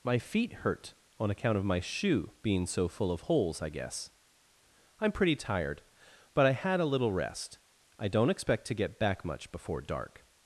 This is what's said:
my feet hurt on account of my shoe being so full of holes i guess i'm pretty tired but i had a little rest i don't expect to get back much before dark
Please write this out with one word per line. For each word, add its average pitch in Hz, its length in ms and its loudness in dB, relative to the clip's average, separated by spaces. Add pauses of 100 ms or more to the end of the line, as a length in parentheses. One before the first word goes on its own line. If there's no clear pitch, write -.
my 123 140 2
feet 220 360 0
hurt - 400 -4 (260)
on 107 100 2
account 104 280 2
of 98 80 0
my 92 140 2
shoe 120 520 0 (100)
being 95 240 2
so 90 220 0
full 90 240 -2
of 85 100 -2
holes 104 400 0
i 80 80 -4
guess 67 400 -8 (920)
i'm 214 120 2
pretty 180 240 2
tired 78 480 -4 (500)
but 143 120 6
i 135 60 6
had 185 280 0
a 170 60 2
little 131 260 2
rest - 480 -4 (400)
i 107 80 -4
don't 110 240 4
expect - 360 -2
to - 60 -4
get 98 260 -2
back 101 240 0
much 76 280 -8
before 85 300 -6
dark 65 440 -8 (200)